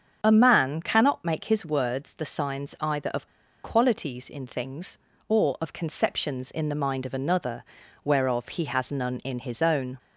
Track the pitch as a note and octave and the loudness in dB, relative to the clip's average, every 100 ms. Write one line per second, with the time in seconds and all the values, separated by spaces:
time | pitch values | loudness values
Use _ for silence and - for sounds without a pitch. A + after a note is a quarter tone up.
0 | _ _ A3 A3 B3 F#3 C3+ D#3 - - | _ _ 6 6 8 6 2 -4 0 4
1 | C4 - F3 D#3+ - A3 D3+ D3 B2 C3 | 4 2 -4 -4 0 -2 0 0 0 -2
2 | - - D#3 - C#3+ C3+ C#3 - D#3 D3 | -6 -4 -4 -2 -2 -4 -6 -4 -2 -2
3 | - - - _ _ _ - A3+ B3+ G#3+ | -2 -6 -8 _ _ _ 0 2 4 2
4 | D3 B2 - C#3+ B2+ - C3 C#3 F3+ - | -4 -8 -10 -10 -6 -6 -6 -6 -6 -8
5 | _ _ _ A3 D3+ - D#3+ - D#3+ - | _ _ _ 2 2 0 -6 -4 -2 2
6 | - - - B2+ C3 - D3+ D3 C#3 C3+ | 0 0 -4 -2 -4 -2 -2 -2 -2 -2
7 | B2+ C3 C#3+ F3+ B2 A#2+ - - - _ | -4 -4 0 0 0 -8 -12 -20 -20 _
8 | - C#3 C3 B2 - - C#3+ C3 - C#3 | 0 2 2 0 -4 -6 -2 -2 -2 -2
9 | B2+ B2+ C3+ B2 B2+ A#2 E3 D3+ B2+ C3 | -4 -4 -6 -6 -4 0 2 0 -2 -10
10 | _ | _